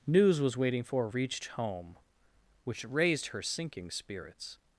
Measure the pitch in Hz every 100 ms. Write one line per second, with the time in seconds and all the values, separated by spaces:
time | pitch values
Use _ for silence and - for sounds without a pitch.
0 | - 175 202 160 139 120 131 123 123 131
1 | 110 123 127 - - - 113 90 87 85
2 | _ _ _ _ _ _ - 113 113 139
3 | 175 151 - 104 - - 165 - 90 -
4 | - 98 73 - - - _